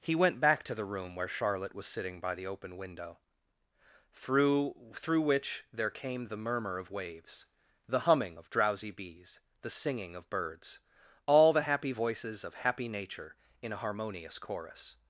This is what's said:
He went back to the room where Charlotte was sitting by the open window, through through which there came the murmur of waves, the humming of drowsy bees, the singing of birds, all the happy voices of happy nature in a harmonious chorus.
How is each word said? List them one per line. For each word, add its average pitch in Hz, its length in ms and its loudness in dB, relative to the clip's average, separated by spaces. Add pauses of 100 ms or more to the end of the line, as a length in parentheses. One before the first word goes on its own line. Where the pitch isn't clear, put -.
He 160 140 0
went 165 240 4
back 151 240 4
to 131 100 -6
the 107 120 -2
room 92 300 -4
where 90 120 -2
Charlotte 98 480 0
was 98 100 -8
sitting 92 340 -6
by 90 140 -2
the 92 140 -6
open 95 280 -8
window, 87 440 -10 (920)
through 143 840 2
through 160 260 0
which 143 500 0
there 110 200 -2
came 127 360 -6
the 107 160 -6
murmur 110 360 -2
of 92 100 -10
waves, 90 560 -10 (420)
the 123 140 2
humming 113 380 4
of 85 100 -20
drowsy 107 440 2
bees, 90 480 -14 (200)
the 117 100 -6
singing 104 460 -4
of 87 140 -14
birds, 82 500 -6 (460)
all 156 260 10
the 147 160 2
happy 143 260 0
voices 113 540 -2
of 87 120 -10
happy 123 340 0
nature 95 460 -8 (260)
in 113 100 -6
a 101 100 -6
harmonious 101 560 -6
chorus. - 580 -10 (140)